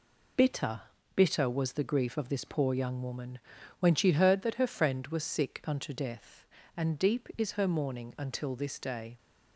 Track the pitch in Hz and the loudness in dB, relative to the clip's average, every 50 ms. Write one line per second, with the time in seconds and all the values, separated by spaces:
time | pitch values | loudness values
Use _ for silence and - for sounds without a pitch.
0 | _ _ _ _ _ _ _ - 262 254 - - - 113 113 110 - - _ _ | _ _ _ _ _ _ _ 4 4 4 4 -2 -2 -2 -4 -6 -10 -18 _ _
1 | _ _ _ - 190 156 - - 139 123 123 139 135 127 - - 135 117 151 135 | _ _ _ 4 4 4 4 0 0 2 2 0 -2 -2 -2 -4 -2 0 0 0
2 | 127 120 - 127 123 123 143 127 - - - - 139 131 131 127 131 127 127 127 | 0 0 -2 -4 -4 -4 -4 -6 -6 -4 0 0 2 2 2 0 -2 -2 -4 -4
3 | 127 127 123 123 123 123 123 123 _ - - - - - - _ - 175 160 - | -6 -6 -6 -8 -8 -10 -12 -14 _ -20 -20 -20 -20 -20 -6 _ 4 4 4 6
4 | - 190 151 151 190 185 190 196 - 233 - - 262 - - - 165 139 131 131 | 4 4 6 6 6 6 6 4 0 -4 0 0 -2 -2 2 0 2 2 2 -2
5 | 131 147 165 160 - - - - 143 - _ - - 156 147 139 - - 135 123 | -6 -6 -6 -6 -6 -4 -2 -2 -2 -2 _ -10 -6 -4 -4 -4 -4 -8 -6 -6
6 | 147 120 117 107 - - - - _ _ - - - - _ - 165 165 156 143 | -6 -6 -6 -10 -14 -20 -20 -20 _ _ -20 -20 -20 -14 _ -2 -2 -2 0 2
7 | 185 202 226 247 _ - - - 220 - - - 196 185 170 160 147 135 127 120 | 2 2 2 0 _ -10 -4 -4 -4 -2 0 0 0 2 2 0 0 -2 -4 -6
8 | 120 120 - - 143 135 - - 151 135 131 117 143 139 - - - 139 123 113 | -8 -10 -8 -6 -6 -6 -4 -4 -4 -4 -4 -4 -4 -6 -6 -8 -6 -6 -6 -6
9 | 113 113 120 _ _ _ _ _ _ _ _ | -8 -10 -14 _ _ _ _ _ _ _ _